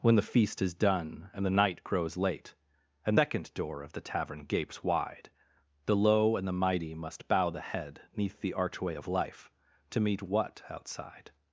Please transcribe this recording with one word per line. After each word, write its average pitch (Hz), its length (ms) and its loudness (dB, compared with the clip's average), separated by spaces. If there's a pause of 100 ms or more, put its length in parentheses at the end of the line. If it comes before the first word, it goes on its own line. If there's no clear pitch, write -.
When 117 140 6
the 104 180 2
feast 107 300 2
is 90 100 -2
done 85 580 0
and 98 140 -4
the 95 60 2
night 98 320 2
grows 85 340 -2
late, 90 380 -2 (500)
And 107 120 4
second 117 380 2
door 78 280 -6
of 73 120 -12
the 85 80 -8
tavern 78 440 -6
gapes 82 360 -2
wide, 82 480 -2 (580)
The 110 80 4
low 107 420 4
and 95 100 -4
the 92 120 -2
mighty 90 360 0
must 80 320 -10
bow 92 220 2
the - 260 -8
head 73 260 -10 (140)
'Neath 101 240 -2
the 92 140 -2
archway 90 420 -4
of 76 140 -8
Life, - 420 -4 (380)
to - 100 -2
meet 104 220 0
what... 98 480 -2
outside? - 640 -12 (180)